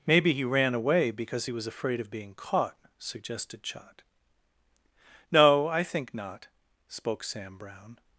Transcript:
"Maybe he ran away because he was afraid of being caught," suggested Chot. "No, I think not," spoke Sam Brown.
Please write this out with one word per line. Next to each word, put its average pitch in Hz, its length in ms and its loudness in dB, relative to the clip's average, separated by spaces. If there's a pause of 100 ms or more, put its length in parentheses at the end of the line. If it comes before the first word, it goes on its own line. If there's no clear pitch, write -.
"Maybe 165 280 6
he 135 100 -2
ran 131 300 2
away 127 380 2
because 113 340 -6
he 131 80 -6
was 113 140 -6
afraid 120 340 -4
of 107 100 -8
being 104 240 -12
caught," - 420 -2 (220)
suggested - 640 -12
Chot. - 400 -14 (1300)
"No, 147 380 8
I 165 160 -2
think 147 300 -6
not," 101 340 -10 (400)
spoke - 340 -6
Sam 95 360 -12
Brown. 98 420 -18 (180)